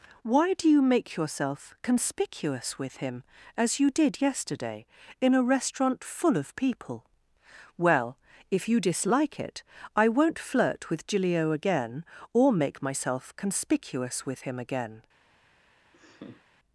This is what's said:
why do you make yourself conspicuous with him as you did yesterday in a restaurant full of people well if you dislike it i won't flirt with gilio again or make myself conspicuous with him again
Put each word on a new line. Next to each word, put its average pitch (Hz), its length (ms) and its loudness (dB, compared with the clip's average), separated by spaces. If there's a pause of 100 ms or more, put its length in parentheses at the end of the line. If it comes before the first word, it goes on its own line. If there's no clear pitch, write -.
(240)
why 294 300 4
do 330 160 2
you 294 120 8
make 254 340 2
yourself 151 680 -4
conspicuous - 960 -2
with 135 200 -8
him 123 260 -6 (340)
as 226 220 0
you 277 100 4
did 269 320 2
yesterday 127 640 -4 (340)
in 254 140 4
a 262 100 4
restaurant 262 600 0
full 294 340 0
of - 180 -4
people 220 500 -4 (720)
well 139 400 4 (320)
if 185 180 -2
you 226 120 2
dislike 208 600 0
it - 220 -10 (340)
i 220 140 6
won't 285 300 2
flirt - 500 -2
with 160 160 -4
gilio 175 460 0
again 151 520 -2 (300)
or 262 180 6
make 156 300 0
myself 135 540 -4
conspicuous - 920 -4
with 131 160 -6
him 127 160 -8
again 120 460 -6 (1700)